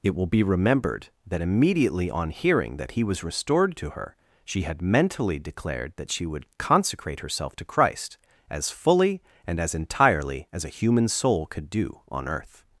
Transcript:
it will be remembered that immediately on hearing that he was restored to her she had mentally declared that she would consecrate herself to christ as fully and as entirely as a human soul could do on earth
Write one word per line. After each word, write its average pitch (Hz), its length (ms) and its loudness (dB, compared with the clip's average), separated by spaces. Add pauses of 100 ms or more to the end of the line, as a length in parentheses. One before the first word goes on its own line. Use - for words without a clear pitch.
it 92 120 2
will 90 120 0
be 110 140 4
remembered 95 680 2 (180)
that 85 160 -2
immediately 101 640 2
on 78 220 -2
hearing 80 460 0
that 69 140 -8
he 117 120 0
was 98 200 -2
restored 160 540 -2
to 76 140 -8
her - 240 -12 (280)
she 95 200 -4
had 78 180 -6
mentally 104 560 2
declared 71 600 -8
that - 140 -10
she - 140 -4
would 76 220 -8 (100)
consecrate - 640 0
herself - 380 -8
to - 80 -12
christ - 520 0 (320)
as 147 220 -6
fully 185 500 2 (240)
and 85 140 -2
as 82 160 -2
entirely 78 760 2
as 82 140 -6
a - 40 -8
human 117 380 2
soul 107 380 0
could 76 240 -10
do 101 400 -4
on 67 180 -6
earth - 380 -8 (160)